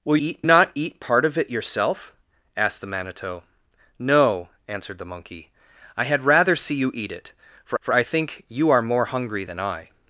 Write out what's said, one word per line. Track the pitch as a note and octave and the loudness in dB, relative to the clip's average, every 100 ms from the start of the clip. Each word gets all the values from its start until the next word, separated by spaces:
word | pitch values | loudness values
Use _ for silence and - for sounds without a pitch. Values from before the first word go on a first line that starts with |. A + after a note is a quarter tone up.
"Will | D3 D3+ | 2 0
eat | D3+ F#3 | 0 -2
not | D#3+ E3 F#3 | 4 4 4
eat | C#3+ D#3+ _ | 0 -6 _
part | - A#2+ | 0 2
of | D3+ C#3 | 2 0
it | - | -2
yourself?" | A#2 - A2 A2 F#3 - _ _ _ _ - | -4 -4 0 0 -2 -10 _ _ _ _ -2
asked | G#2 - | -2 -2
the | G2+ | -8
manito. | F#2+ F#2 - F#2+ F2+ _ _ _ _ _ _ | -8 -8 -10 -10 -10 _ _ _ _ _ _
"No," | B2+ D3 C3 F#2+ F2 _ - | 2 4 4 2 -6 _ -12
answered | G2+ - F#2+ | -10 -10 -12
the | |
monkey. | F2 F2+ - E2+ - _ _ _ - - | -12 -14 -14 -18 -18 _ _ _ -14 -6
"I | |
had | B2+ C#3+ | -2 0
rather | C3+ D#3 F3+ E3 | 4 4 4 0
see | - | -2
you | C#3+ C3 | -2 -2
eat | - G#2 | -4 -10
it, | F2 - _ _ - | -10 -14 _ _ -20
for | _ A#2+ | _ -6
for | - | 2
I | B2 | 2
think | A#2+ D#3+ D#3 - _ | 2 -2 -4 -8 _
you | A#2+ D#3+ | 0 4
are | B2+ | 4
more | A2+ A#2+ A#2 | 4 0 0
hungry | B2+ B2 G#2 | -2 -4 -6
than | F2+ F2 | -8 -6
I." | G2 E2+ E2 _ | -6 -6 -12 _